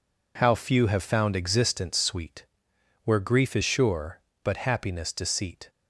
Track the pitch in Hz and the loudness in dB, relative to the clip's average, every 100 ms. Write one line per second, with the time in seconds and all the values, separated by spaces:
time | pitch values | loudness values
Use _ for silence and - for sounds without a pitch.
0 | _ _ _ - 123 113 - 127 113 101 | _ _ _ 2 4 4 2 2 4 2
1 | - 113 107 92 90 107 117 - 90 - | 0 0 2 0 0 0 0 -2 -4 -2
2 | - 90 80 - _ _ _ _ _ _ | -4 -6 -10 -14 _ _ _ _ _ _
3 | - 107 95 123 131 107 - - 123 82 | 0 0 2 2 2 0 -2 2 2 0
4 | 78 - _ _ - 95 131 120 101 87 | -6 -14 _ _ -4 -2 -2 -2 -4 -6
5 | 80 - 98 - 90 - - _ | -8 -6 -6 -4 -6 -10 -20 _